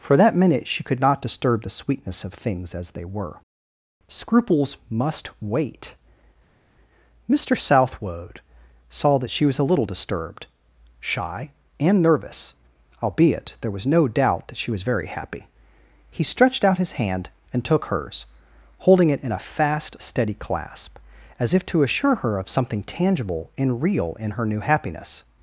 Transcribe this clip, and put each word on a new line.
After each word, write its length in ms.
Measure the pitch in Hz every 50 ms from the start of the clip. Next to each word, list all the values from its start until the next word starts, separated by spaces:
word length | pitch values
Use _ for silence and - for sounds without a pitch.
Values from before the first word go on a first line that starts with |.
For 160 | - - 143
that 180 | 143 202 226 -
minute 320 | 175 185 180 147 - -
she 160 | - - - -
could 160 | - 135 127
not 220 | 135 135 139 135
disturb 440 | - 151 - - - 131 120 110 -
the 60 | 113
sweetness 540 | - - - - 139 - - 98 90 - -
of 100 | 95 -
things 400 | - - 120 95 90 90 - -
as 180 | 87 87 -
they 120 | _ 90 85
were. 380 | 90 92 - - 76 - - _ _ _ _ _ _ _ _ _ _ _ _ _
Scruples 680 | _ - - - - 226 240 233 - 180 143 143 - - _ _ -
must 400 | 113 110 127 156 156 - - - - _
wait. 520 | 110 101 107 143 156 113 - _ - - - _ _ _ _ _ _ _ _ _ _ _ _ _ _ _ _ _ _ _ _ _ _ _ _ _ _
Mister 280 | - 254 294 - - 247
Southwode 840 | - - - 147 131 131 127 - - 113 92 85 87 85 - - - _ _ _ - - _ _ _ _ _
saw 300 | - - - 147 143 135
that 100 | 127 117
she 160 | - - 151
was 140 | 143 131 -
a 40 | 143
little 220 | 139 180 156 117
disturbed, 600 | - 92 - - - 101 85 80 82 - - - _ _ _ _ _ _ _ - _ _ _
shy 520 | - - - - 87 80 85 104 151 - _ _ _ _ _ -
and 220 | 139 170 208 196
nervous, 540 | 165 165 160 123 - - - - - - - _ _ _ _ _ _ _ _ _
albeit 540 | - 107 - - 165 156 98 - - - - -
there 100 | - 113
was 140 | 101 98 -
no 220 | 135 156 170 156
doubt 400 | 120 107 139 135 113 92 85 -
that 100 | - -
she 140 | - - -
was 100 | 110 95
very 260 | 95 123 120 95 -
happy. 380 | - - 85 - _ - - - _ _ _ _ _ _ _ _ _ _ _ _ _
He 140 | - - 156
stretched 400 | - - - - 262 254 - -
out 160 | 196 185 180
his 140 | 185 - -
hand 360 | - 117 95 92 92 92 - _ _ _ _ -
and 100 | 123 120
took 220 | - 156 151 -
hers, 400 | - 101 80 69 - - - - - _ - _ _ _ - - _ _ _
holding 320 | - 185 190 185 180 156
it 100 | 143 -
in 100 | - 127
a 80 | 101 -
fast 640 | - - - - 156 147 151 151 - - - -
steady 320 | - - - - 117 104 101
clasp; 640 | - - - 92 80 76 78 - - - - - - - - - - - - - -
as 140 | 127 113 175
if 100 | 185 -
to 160 | - - 165 143
assure 320 | 123 - - - 277 262
her 240 | - - 117 104 95
of 100 | 92 -
something 320 | - - 123 - 117 104
tangible 680 | 98 - - - 175 190 196 143 117 95 87 80 82 - _
and 280 | - 139 131 123 117 143
real 340 | 190 208 127 87 82 -
in 140 | - 107 107
her 160 | 101 113 117
new 140 | 107 107 107
happiness. 640 | - - 151 151 - 95 82 - - - - - - _ _ _